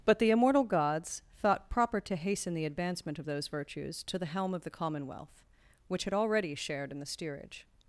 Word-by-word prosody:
But 220 0 +7
the 225 -1 +7
immortal 260 +5 +7
gods 160 - +1 0.2
thought 195 -2 +3
proper 235 -3 +3
to 195 - -3
hasten 185 0 -1
the 160 -1 -2
advancement 170 0 -4
of 155 - -10
those 145 -1 -3
virtues 150 +2 -7
to 190 - -3
the 185 - -4
helm 185 +3 -2
of 175 - -5
the 165 - -7
commonwealth 150 -5 -7 0.5
which 185 -1 -1
had 195 - -3
already 215 -6 +2
shared 140 -1 -4
in 140 - -9
the 145 - -9
steerage. 145 0 -8
175 Hz, 200 wpm, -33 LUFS, 150-200 Hz, 0.5 s, But